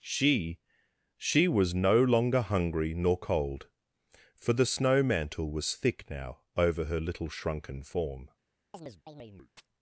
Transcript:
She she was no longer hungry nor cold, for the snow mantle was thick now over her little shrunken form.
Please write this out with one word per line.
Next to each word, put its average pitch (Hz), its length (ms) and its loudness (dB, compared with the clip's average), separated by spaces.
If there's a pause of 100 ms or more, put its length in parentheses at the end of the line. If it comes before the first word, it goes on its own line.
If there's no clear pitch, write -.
She 107 540 0 (580)
she - 320 2
was 95 280 2
no 98 280 4
longer 123 380 2
hungry 82 540 0
nor 87 240 2
cold, 71 500 -4 (640)
for - 200 -2
the 127 100 4
snow 131 400 2
mantle 80 480 0
was 76 240 -4
thick - 340 -2
now 67 340 -10 (140)
over 85 280 2
her 80 160 -2
little 82 280 -6
shrunken 73 540 -6
form. 69 480 -6 (1500)